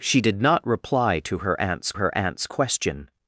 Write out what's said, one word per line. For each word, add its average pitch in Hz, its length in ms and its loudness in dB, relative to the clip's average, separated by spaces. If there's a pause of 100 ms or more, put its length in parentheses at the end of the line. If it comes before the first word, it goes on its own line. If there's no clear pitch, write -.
She - 160 4
did 107 220 2
not 151 240 2
reply 117 560 2
to - 160 -4
her 87 260 -2
aunt's 90 300 -2
her - 260 0
aunt's 92 300 -2
question. 78 640 -2 (180)